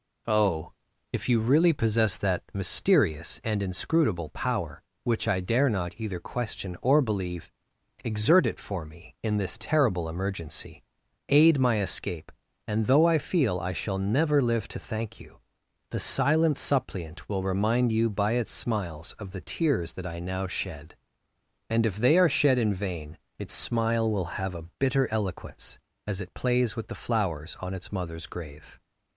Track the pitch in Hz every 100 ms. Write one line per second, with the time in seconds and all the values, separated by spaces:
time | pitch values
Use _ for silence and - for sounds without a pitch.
0 | _ _ - 107 104 80 - _ _ _
1 | _ - - 117 113 147 175 156 113 110
2 | 107 - 98 90 _ 98 95 - - 175
3 | 92 76 - - 117 107 95 92 - 165
4 | 135 87 80 - 127 117 80 71 _ _
5 | 120 113 - 95 92 117 139 101 87 -
6 | 110 90 - 127 113 - 95 90 123 147
7 | 117 101 92 87 - _ _ _ _ _
8 | 117 107 107 180 131 - - 95 80 82
9 | - _ 110 104 95 - - 156 127 90
10 | 82 85 98 98 78 - 82 80 _ _
11 | _ _ - 143 165 143 127 110 95 -
12 | - 85 - - _ _ - 110 107 139
13 | 165 165 - 175 117 90 90 95 - 95
14 | 98 123 156 147 120 117 - - - 110
15 | 113 - - - _ _ _ _ _ 107
16 | - - 131 160 160 143 - 143 - 95
17 | 82 80 - 98 95 95 107 120 123 110
18 | 113 104 104 120 120 - 123 110 87 78
19 | - - 98 92 - - 160 110 82 -
20 | 87 85 90 92 95 - 95 78 78 -
21 | _ _ _ _ _ _ _ 117 110 95
22 | 120 175 175 - 143 127 110 92 98 87
23 | 76 80 _ - 104 - - 117 113 117
24 | 113 104 87 - 95 87 85 _ 131 135
25 | 131 110 98 - - - - - _ _
26 | - 95 92 - 123 123 120 - 110 -
27 | - 113 95 76 78 - 92 95 - 98
28 | 87 82 - 90 76 71 - - _ _
29 | _